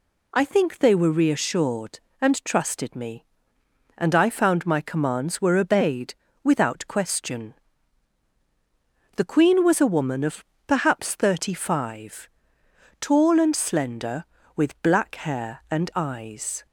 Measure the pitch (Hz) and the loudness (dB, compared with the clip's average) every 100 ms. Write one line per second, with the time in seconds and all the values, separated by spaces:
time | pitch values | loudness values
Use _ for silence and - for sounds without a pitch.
0 | _ _ _ 247 277 403 359 - 247 196 | _ _ _ -2 2 2 2 2 4 4
1 | 170 156 160 147 - 190 143 117 110 - | 2 2 2 0 -2 0 0 -2 -10 -18
2 | _ _ 269 277 - 190 156 - 123 131 | _ _ 0 0 0 -2 -2 -8 -8 -8
3 | 117 113 _ _ _ _ _ _ _ - | -10 -12 _ _ _ _ _ _ _ -4
4 | 170 165 208 - 202 175 170 151 - 170 | 2 4 2 2 2 2 0 -2 -2 -2
5 | 143 123 147 - 185 185 190 202 190 123 | 0 -2 -4 -2 0 0 2 2 2 -2
6 | 123 - _ _ 277 277 143 - - 208 | -10 -16 _ _ 0 2 2 -2 -6 -4
7 | 180 - - 120 110 _ _ _ _ _ | -4 -6 -6 -10 -10 _ _ _ _ _
8 | _ _ _ _ _ _ _ _ _ _ | _ _ _ _ _ _ _ _ _ _
9 | _ - 180 302 339 370 349 320 269 165 | _ -4 0 4 6 6 4 2 2 2
10 | 131 131 151 - _ _ - 269 311 - | 0 -2 -2 -4 _ _ -2 0 2 0
11 | - - 208 180 - 180 - 160 117 110 | -6 0 0 0 -4 -8 -4 -4 -4 -10
12 | 107 - - _ _ _ _ _ _ _ | -16 -18 -20 _ _ _ _ _ _ _
13 | - 294 311 330 320 302 - 165 131 117 | 0 2 4 4 2 0 -2 -2 -2 -6
14 | 117 131 - _ _ - 147 - 170 185 | -6 -8 -10 _ _ -2 -2 0 2 2
15 | - - 165 131 113 117 _ 156 175 185 | 0 -8 -6 -6 -6 -12 _ -4 -4 -4
16 | 147 120 113 107 - - - | -6 -8 -12 -12 -12 -12 -14